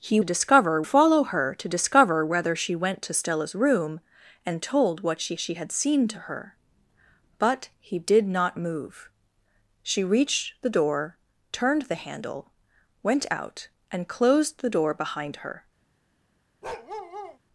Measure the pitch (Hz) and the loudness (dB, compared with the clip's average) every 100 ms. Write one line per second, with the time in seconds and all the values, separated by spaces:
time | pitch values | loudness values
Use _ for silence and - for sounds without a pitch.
0 | - 214 175 175 - 277 180 156 156 277 | 2 2 2 -2 6 6 6 0 4 6
1 | 320 311 277 170 135 139 185 175 - 277 | 6 4 2 0 -2 -4 -6 -4 2 4
2 | 208 160 156 175 165 165 - 170 185 190 | 4 2 0 0 0 -2 -4 -2 -2 -4
3 | - - - 160 151 185 277 226 156 160 | -4 -4 -2 -2 -4 0 2 2 0 -8
4 | _ _ - _ - 165 - 285 226 165 | _ _ -20 _ -6 -6 -2 2 2 2
5 | 170 160 - 170 - 170 170 - 285 294 | -2 -4 -6 -8 -6 -8 -6 -4 0 2
6 | 226 202 - 131 - _ _ _ _ _ | 0 -4 -12 -12 -12 _ _ _ _ _
7 | _ _ _ _ 220 262 - _ - 175 | _ _ _ _ 0 0 -8 _ -8 -6
8 | - 214 202 185 180 - 170 160 123 - | 4 4 4 0 -2 -2 -6 -6 -8 -14
9 | - _ _ _ _ _ _ _ - - | -20 _ _ _ _ _ _ _ -4 -2
10 | 185 220 277 - - _ 247 190 151 147 | 2 2 2 -2 -6 _ -2 2 2 0
11 | 151 _ _ _ _ - 247 302 262 165 | -6 _ _ _ _ -2 0 0 -2 -6
12 | 147 143 120 - - _ _ _ _ _ | -8 -10 -10 -10 -14 _ _ _ _ _
13 | 196 277 - 165 65 - - _ _ 185 | -2 0 -2 -6 -6 -14 -20 _ _ -8
14 | 175 - 240 294 294 - 247 190 156 - | -8 0 4 4 2 -4 -2 0 0 -2
15 | 156 - 147 143 - - _ _ _ _ | -6 -6 -10 -10 -12 -14 _ _ _ _
16 | _ _ _ _ _ _ 415 453 392 427 | _ _ _ _ _ _ -12 -12 -12 -14
17 | 349 381 370 285 _ | -12 -14 -14 -18 _